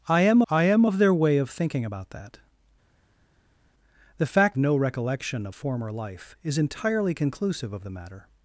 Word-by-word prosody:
I 165 +1 +4
am 220 +5 +6
I 160 +1 +3
am 210 +5 +5
of 215 -4 +1
their 200 -2 +5
way 155 -4 +3
of 135 -3 -2
thinking 140 -4 -4
about 100 -4 -10
that. - - -17 1.8
The 160 - -1
fact 195 +4 +3
no 145 +2 +2
recollection 130 -2 -3
of 95 -1 -13
former 120 +1 -7
life 105 -5 -12
is 155 -2 -4
entirely 195 +5 -1
conclusive 145 - -4
of 100 -2 -11
the 100 - -12
matter. 95 +1 -16
145 Hz, 170 wpm, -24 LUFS, 115-175 Hz, 1.8 s, am